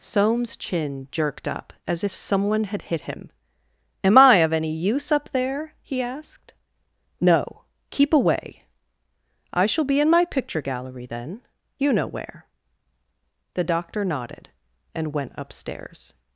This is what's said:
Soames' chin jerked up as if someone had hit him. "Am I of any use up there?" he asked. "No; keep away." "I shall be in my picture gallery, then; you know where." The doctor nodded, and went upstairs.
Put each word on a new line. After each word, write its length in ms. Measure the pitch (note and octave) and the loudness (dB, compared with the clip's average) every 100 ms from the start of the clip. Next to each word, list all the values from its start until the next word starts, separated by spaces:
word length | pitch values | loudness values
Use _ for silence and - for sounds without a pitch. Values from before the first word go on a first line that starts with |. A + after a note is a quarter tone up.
Soames' 540 | - G#3 G#3 A#3+ A#3+ - | -2 0 2 0 -4 -8
chin 500 | - F3 D3+ C#3 C3+ | -4 -4 -4 -6 -6
jerked 360 | - D3+ - - | -2 -2 -2 -6
up 260 | - - - - | -8 -10 -12 -6
as 160 | E3+ | -4
if 120 | G3+ | -2
someone 480 | - - G3 G3+ G#3+ | -2 0 0 0 0
had 180 | G#3 G3+ | -2 -6
hit 180 | - E3 | -4 -6
him. 280 | - - - _ _ _ _ _ _ _ | -6 -10 -14 _ _ _ _ _ _ _
"Am 140 | F#3+ A#3 | 6 8
I 200 | C4+ G3+ | 8 8
of 140 | D#3+ | 4
any 200 | D#3+ D#3+ | 2 -2
use 400 | D#3+ F3+ C4 - | -2 0 0 0
up 180 | D4 C#4+ | -2 0
there?" 460 | B3+ B3+ C#4 D#4 _ | -4 -2 -4 -8 _
he 220 | _ B3+ | _ -4
asked. 540 | B3 C#4 D4+ - - _ _ _ _ _ _ _ | -4 -8 -12 -20 -20 _ _ _ _ _ _ _
"No; 460 | F3+ D#3+ - - _ _ _ | 4 4 2 -12 _ _ _
keep 200 | - C#4+ | 0 4
away." 520 | D4+ F#3 C#3+ - - _ _ _ _ _ _ _ _ _ | 6 4 2 -4 -16 _ _ _ _ _ _ _ _ _
"I 140 | - G#3 | 0 0
shall 180 | - | 0
be 140 | C#4 C#4 | 0 2
in 100 | D4 | 4
my 160 | E4+ | 4
picture 360 | F4 - - D#3+ | 2 -2 -4 -6
gallery, 440 | C#3 B2+ C3 B2+ | -4 -6 -8 -10
then; 380 | B2 A#2+ B2 A3 _ _ _ _ | -8 -8 -6 -10 _ _ _ _
you 160 | C#4+ | 2
know 140 | G#3 - | 2 0
where." 400 | A#2+ - D#3+ _ _ _ _ _ _ _ _ _ _ _ | -6 -10 -14 _ _ _ _ _ _ _ _ _ _ _
The 100 | - | -4
doctor 400 | E3 E3 E3+ G#3+ | -2 -2 -2 -4
nodded, 460 | G3 C#3+ A#2 - - _ _ _ _ | -2 -4 -6 -12 -18 _ _ _ _
and 180 | - D#3 | -6 -2
went 200 | D3 C3+ | -2 -4
upstairs. 800 | - C#3+ - - - - - - _ _ | -8 -8 -8 -8 -10 -12 -14 -18 _ _